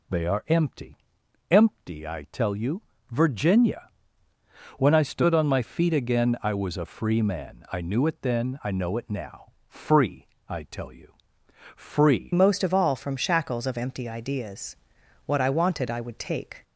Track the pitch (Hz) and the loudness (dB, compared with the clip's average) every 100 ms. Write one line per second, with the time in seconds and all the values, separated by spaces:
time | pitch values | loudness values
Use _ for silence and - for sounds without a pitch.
0 | _ 87 85 104 - 165 156 - 80 - | _ -2 0 -2 0 0 0 -6 -20 -20
1 | _ _ _ _ _ 190 220 _ - 78 | _ _ _ _ _ 4 4 _ -12 -10
2 | 78 82 78 - 110 101 117 185 _ _ | -8 -8 -10 -2 -2 0 -4 -4 _ _
3 | _ 117 160 107 156 220 240 - - _ | _ 0 0 2 2 4 4 0 -14 _
4 | _ _ _ _ _ - - - 135 156 | _ _ _ _ _ -20 -20 0 4 4
5 | 147 - 170 160 151 135 120 - 170 160 | 2 0 2 2 2 0 -2 -2 0 0
6 | 120 120 120 117 107 101 95 87 82 - | 0 2 2 0 -2 -2 -4 -4 -8 -4
7 | 110 113 107 85 65 - - 92 85 107 | 0 2 0 -2 -8 -16 -8 -6 -2 0
8 | 156 - 127 117 123 135 104 95 90 110 | 0 -2 -2 -2 -2 -6 -4 -2 -2 -4
9 | - 104 127 - - _ _ - - 151 | -4 -8 -8 -14 -20 _ _ -20 4 4
10 | 107 87 _ _ _ 85 76 - 67 64 | 4 -4 _ _ _ -8 -8 -10 -12 -14
11 | - _ _ _ _ _ - - - - | -20 _ _ _ _ _ -20 -20 -6 2
12 | 151 123 - 175 196 190 180 185 170 131 | 4 4 2 4 4 4 0 2 2 0
13 | 143 135 - 170 - 120 127 120 127 - | -6 -6 -2 -2 -2 -4 -4 -4 -6 -6
14 | 120 117 120 139 107 98 - - _ _ | -8 -8 -6 -6 -6 -10 -14 -16 _ _
15 | _ _ - 156 135 143 180 175 127 120 | _ _ -4 0 2 2 0 0 -4 -4
16 | 120 110 - 147 - - _ | -8 -12 -6 -6 -6 -18 _